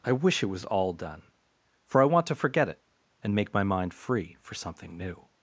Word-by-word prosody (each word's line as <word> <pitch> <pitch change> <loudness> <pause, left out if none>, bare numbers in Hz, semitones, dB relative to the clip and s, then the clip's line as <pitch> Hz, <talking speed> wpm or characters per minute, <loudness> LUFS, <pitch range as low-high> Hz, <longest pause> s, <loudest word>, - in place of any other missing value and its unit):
I 125 - 0
wish 170 +8 +3
it - - +1
was 95 -2 -7
all 95 -1 0
done; 85 - -12 0.6
for 135 - +5
I - - +8
want 170 +3 +4
to 155 - -1
forget - - +2
it, - - -11 0.4
and 105 -1 -2
make 105 -1 -1
my 100 - +3
mind 95 -3 -1
free 95 -9 -4
for - - -15
something 85 - -11
new." 90 0 -11
100 Hz, 220 wpm, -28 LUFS, 90-130 Hz, 0.6 s, I